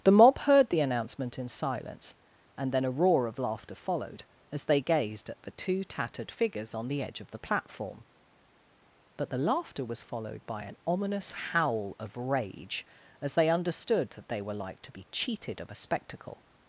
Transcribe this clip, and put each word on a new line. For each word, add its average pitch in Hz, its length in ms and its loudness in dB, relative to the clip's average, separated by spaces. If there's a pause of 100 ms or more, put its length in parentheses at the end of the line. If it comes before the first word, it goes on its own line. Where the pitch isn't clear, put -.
The 190 80 8
mob 226 280 10
heard 277 320 6
the 165 80 2
announcement 127 580 -2
in 127 100 -6
silence, - 680 -2 (420)
and 135 140 0
then 131 120 2
a 131 80 0
roar 143 360 4
of 113 100 -6
laughter 110 380 -4
followed, - 480 -6 (280)
as - 140 -2
they 143 160 4
gazed 117 480 0
at - 140 -12
the - 80 -10
two 190 320 -4
tattered - 480 -6
figures 110 440 -4
on 117 140 -4
the 143 140 -2
edge - 180 -8
of 104 120 -14
the 110 60 -12
platform. 104 680 -6 (1120)
But 147 120 -4
the 131 80 -4
laughter 180 460 -2
was 117 180 -4
followed 110 440 -8
by 107 180 -8
an - 220 -14
ominous 196 460 0
howl 113 680 -2
of 107 160 -10
rage, 123 720 -4 (340)
as 143 140 -4
they 160 160 4
understood 170 640 2
that - 180 -16
they 110 100 -4
were 104 140 -4
like 95 280 -8
to - 100 -14
be 95 200 -16
cheated - 480 -4
of - 100 -10
a 101 60 -8
spectacle. - 680 -4 (240)